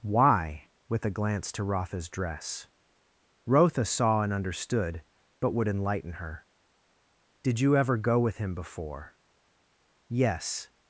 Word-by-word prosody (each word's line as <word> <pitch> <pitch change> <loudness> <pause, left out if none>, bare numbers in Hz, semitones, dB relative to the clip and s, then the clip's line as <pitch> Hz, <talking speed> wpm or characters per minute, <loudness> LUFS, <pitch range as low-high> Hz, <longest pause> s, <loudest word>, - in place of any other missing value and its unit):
"Why" 105 - +4 0.2
with 115 0 -2
a 105 - 0
glance 105 +1 -2
to 105 - -4
Rotha's 95 -3 -3
dress. 90 -4 -6 0.8
Rotha 140 -1 +5
saw 110 +2 +3
and 105 -1 0
understood, 95 -2 -2 0.4
but - - +1
would 115 -1 +1
enlighten 100 -3 -2
her. 80 -1 -11 1.0
"Did 125 -3 +1
you 140 +2 +5
ever 135 -3 +4
go 115 +2 +3
with 115 -5 +1
him 100 -5 -4
before?" 80 -4 -10 0.9
"Yes." 125 0 -1
105 Hz, 125 wpm, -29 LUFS, 90-120 Hz, 1.0 s, Rotha